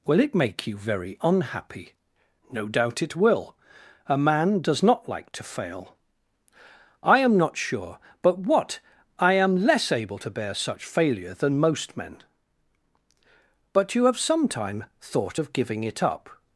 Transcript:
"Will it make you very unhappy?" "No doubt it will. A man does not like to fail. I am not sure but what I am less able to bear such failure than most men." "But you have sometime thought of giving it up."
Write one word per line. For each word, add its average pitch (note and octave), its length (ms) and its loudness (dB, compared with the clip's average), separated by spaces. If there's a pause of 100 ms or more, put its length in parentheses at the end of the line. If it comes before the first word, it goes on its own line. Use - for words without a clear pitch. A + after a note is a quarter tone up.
"Will D3+ 140 4
it D4 140 0
make C3+ 320 0
you G#2 120 -8
very G2 440 -6
unhappy?" D#3 720 -2 (580)
"No G#2 160 -6
doubt A#2 340 0
it D#3+ 140 -4
will. F3 400 2 (520)
A C#3 100 2
man D#3 440 2
does C#3+ 200 0
not A3 260 4
like G2 260 -10
to - 100 -14
fail. F#2 520 -10 (1080)
I A#3 160 6
am B3 180 4
not D#3+ 180 4
sure F#2 440 -6 (220)
but F3+ 180 2
what A#3+ 400 0 (400)
I F#3 140 4
am F#3+ 220 4
less A#3 360 2
able G#2+ 260 -4
to G#2+ 140 -10
bear G2+ 240 -6
such - 300 -8
failure G2+ 500 0
than C#3+ 240 0
most D#3 380 0
men." - 260 -14 (1500)
"But G3 220 0
you B3 100 2
have B3 140 2
sometime A2+ 680 -2 (160)
thought G2+ 380 -4
of D3+ 160 -6
giving A2 300 -2
it A2 200 -4
up." - 380 -4 (140)